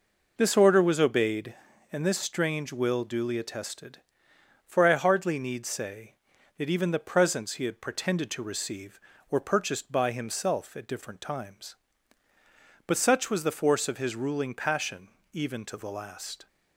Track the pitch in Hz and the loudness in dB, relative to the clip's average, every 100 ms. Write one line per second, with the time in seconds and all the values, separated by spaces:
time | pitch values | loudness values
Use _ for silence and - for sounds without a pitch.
0 | _ _ _ - 220 - 196 190 175 156 | _ _ _ 0 2 8 8 8 6 4
1 | 143 117 110 107 110 - _ _ _ 147 | 4 4 2 0 -6 -18 _ _ _ -4
2 | 170 190 - - 160 156 147 123 123 123 | -2 -2 -4 -2 -2 -2 -6 -2 0 0
3 | 113 117 120 120 113 117 101 - 123 - | -2 -4 -2 -4 -6 -10 -10 -12 -16 -20
4 | _ _ _ _ _ _ _ - 170 151 | _ _ _ _ _ _ _ 4 6 6
5 | 180 190 185 147 127 123 120 - 104 104 | 4 2 0 -2 -4 -6 -6 -8 -8 -10
6 | 113 _ _ _ _ - 147 175 180 160 | -18 _ _ _ _ -8 -2 0 0 -2
7 | - 180 175 135 110 - 123 110 - - | 2 4 4 2 -6 -4 -6 -4 -10 -6
8 | - 180 131 - 107 98 - 101 98 - | -2 -2 -2 -6 -6 -6 -6 -10 -12 -20
9 | _ _ _ 139 - - - 131 - 135 | _ _ _ -2 2 0 0 -6 -2 0
10 | 123 120 113 - 190 131 - - 120 123 | 0 -2 -6 -4 -2 -2 -4 -16 -10 -10
11 | - 98 - 143 101 98 - - _ _ | -10 -14 -8 -8 -10 -14 -20 -20 _ _
12 | _ _ _ _ _ _ - _ - 170 | _ _ _ _ _ _ -20 _ -4 0
13 | - 170 - 196 156 - 151 143 - 120 | 2 2 0 -2 -2 0 2 2 0 -4
14 | 127 113 135 147 131 120 156 151 - 90 | -6 -4 -4 -4 -6 -4 -2 -2 -4 -10
15 | 95 _ _ 175 143 123 107 107 107 101 | -18 _ _ -6 -6 -6 -10 -10 -10 -10
16 | 104 90 - - - _ _ | -12 -14 -14 -14 -18 _ _